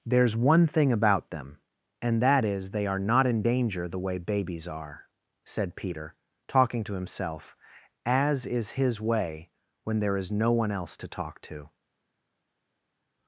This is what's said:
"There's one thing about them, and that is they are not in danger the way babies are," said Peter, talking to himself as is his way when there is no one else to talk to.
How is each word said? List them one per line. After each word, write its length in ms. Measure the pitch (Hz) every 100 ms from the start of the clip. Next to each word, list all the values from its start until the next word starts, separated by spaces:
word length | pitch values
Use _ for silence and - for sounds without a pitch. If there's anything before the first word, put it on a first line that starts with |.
"There's 320 | 117 123 123
one 300 | 110 123 165
thing 260 | 165 165 143
about 380 | 113 107 98 _
them, 300 | 78 67 78 _ _ _ _
and 220 | 120 113
that 200 | 127 139
is 280 | 110 98 95
they 160 | 107 101
are 100 | 98
not 300 | 98 123 131
in 160 | 113
danger 480 | 110 127 120 90 87
the 100 | 92
way 180 | 92 92
babies 480 | 87 104 95 82
are," 440 | 85 80 76 73 - _ _ _
said 320 | - - 95
Peter, 400 | - 98 78 78 _ _ _ -
talking 380 | 131 123 120
to 80 | 104
himself 640 | 95 90 - 90 80 - _ - - _ _
as 400 | 120 127 147 143
is 260 | 113 120 110
his 300 | - 131 107
way 480 | 107 113 87 78 80 _ _ _
when 160 | - 110
there 160 | 104
is 160 | 98 92
no 220 | 104 113
one 180 | 117 107
else 240 | 101 87
to 120 | - 87
talk 340 | - 78 -
to. 280 | - 76 76 _ _ _ _ _ _ _ _ _ _ _ _ _ _ _